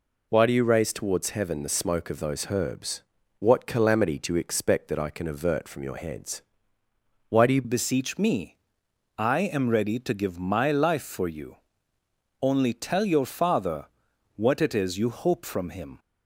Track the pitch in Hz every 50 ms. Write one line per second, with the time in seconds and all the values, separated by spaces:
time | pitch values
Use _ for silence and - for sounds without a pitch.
0 | _ _ _ _ _ _ 110 110 113 120 120 123 120 113 113 113 110 - - -
1 | 110 101 92 87 - - - 107 101 85 80 73 71 73 - - - 92 85 85
2 | - - 78 71 80 76 71 - - - 101 98 87 65 53 - - - - -
3 | _ _ _ _ _ _ _ _ 98 107 123 113 - - - 120 110 107 110 110
4 | 104 85 73 65 - - 85 85 80 - - - - - 95 - - - 78 76
5 | 76 76 - - 82 80 73 71 78 87 78 - - - - 71 69 67 64 -
6 | - 82 65 52 50 - - - _ _ _ _ _ _ _ _ _ _ _ _
7 | _ _ _ _ _ _ 104 110 117 127 135 135 123 117 120 113 - - 131 131
8 | 131 - - - 196 226 175 104 80 - _ _ _ _ _ _ _ _ _ _
9 | _ _ _ - 107 117 131 160 196 202 151 143 131 120 113 110 104 104 107 123
10 | - - 113 98 101 95 87 87 90 92 101 110 127 151 147 143 147 165 170 131
11 | - - - - 92 87 80 76 71 64 - _ _ _ _ _ _ _ _ _
12 | _ _ _ _ _ _ _ _ - 135 139 135 131 120 113 _ - - 175 190
13 | 220 202 160 147 131 - - - 165 180 170 127 95 90 78 71 69 _ _ _
14 | _ _ _ _ _ _ _ - 104 120 147 - 160 - - 107 92 92 90 98
15 | 113 123 113 - - 175 175 - - - - 101 90 85 78 90 80 69 64 -
16 | _ _ _ _ _